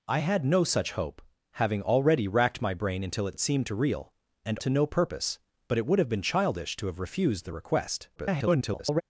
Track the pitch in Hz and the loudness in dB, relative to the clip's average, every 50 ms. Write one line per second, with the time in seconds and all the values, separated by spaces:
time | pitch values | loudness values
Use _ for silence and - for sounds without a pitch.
0 | _ - 120 139 139 165 202 190 135 131 170 190 170 - - 110 92 - - - | _ -2 -2 0 0 0 0 0 2 2 4 4 4 2 2 0 -2 -2 -4 -4
1 | 85 73 - - - - _ _ _ _ _ - 117 104 104 101 98 - 117 131 | -4 -4 -8 -14 -20 -20 _ _ _ _ _ -2 0 0 0 -2 2 2 2 4
2 | 139 151 160 135 104 95 95 120 120 123 - - 120 101 95 85 104 98 92 95 | 4 4 4 4 0 0 2 2 2 2 0 -2 -4 -2 -2 -2 -2 -2 -2 -2
3 | 95 92 - - 101 95 82 - - - 143 135 120 - 107 101 139 147 98 69 | -4 -4 -4 -4 -4 -4 -4 -4 -2 0 0 0 0 -2 -2 -2 0 0 0 -4
4 | 67 _ _ _ _ _ _ _ _ 110 110 - - 131 131 139 151 147 - 170 | -6 _ _ _ _ _ _ _ _ -4 -4 -2 0 0 2 2 2 2 2 0
5 | 175 - 80 - - - - - _ _ _ _ _ _ 120 113 107 123 190 196 | 0 0 -2 -6 -6 -6 -8 -10 _ _ _ _ _ _ 0 0 2 2 2 2
6 | 160 117 113 101 90 - - 180 202 175 98 87 76 - - - 107 95 82 87 | 2 2 0 -2 -2 0 0 2 0 0 0 -2 -6 -6 -6 -4 -4 -4 -2 -4
7 | 92 - - - 190 151 107 90 - 92 80 80 - - 156 147 - - - - | -6 -4 -2 0 2 2 2 0 -4 -8 -10 -10 -4 0 0 0 0 -2 -8 -10
8 | - _ _ - - - 185 139 127 170 175 135 - - 98 - - - 151 160 | -10 _ _ -6 -2 -2 0 0 2 2 2 2 2 0 -4 -2 -2 0 0 0
9 | _ | _